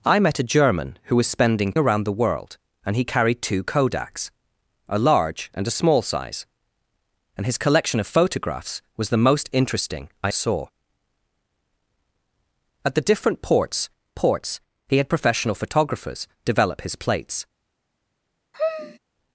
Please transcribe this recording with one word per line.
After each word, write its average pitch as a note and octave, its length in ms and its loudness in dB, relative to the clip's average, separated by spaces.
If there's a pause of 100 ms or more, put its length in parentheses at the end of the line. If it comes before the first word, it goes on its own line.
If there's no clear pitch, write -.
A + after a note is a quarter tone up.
I F3 160 4
met F3 200 2
a C3+ 40 0
German A2 640 2
who B2 100 0
was A#2+ 120 4
spending G#2+ 500 2
around A2 260 2
the G2+ 140 -4
world F2 400 -2 (280)
and G2+ 100 -2
he B2 80 0
carried A#2 380 0
two F#2 220 -2
Kodaks, - 680 -2 (580)
a G#2 120 -2
large A2 520 0
and G2 140 -4
a A#2 80 -4
small D3+ 300 2
size, - 420 -8 (920)
and G2+ 80 -6
his A#2+ 140 -4
collection D3 420 2
of G2+ 60 -2
photographs - 760 -2 (140)
was A2 140 -4
the A2+ 140 4
most C#3+ 280 2
interesting A2+ 580 -2 (120)
I G2 120 -2
saw. F#2+ 360 -2 (2250)
At C#3 120 -4
the - 100 0
different - 380 0
ports - 480 0 (260)
ports - 460 -2 (260)
he C3 100 2
had C#3 120 0
professional A#2 460 0
photographers - 720 -4 (160)
develop G#2 380 0
his F2+ 120 -8
plates. - 520 -4 (1900)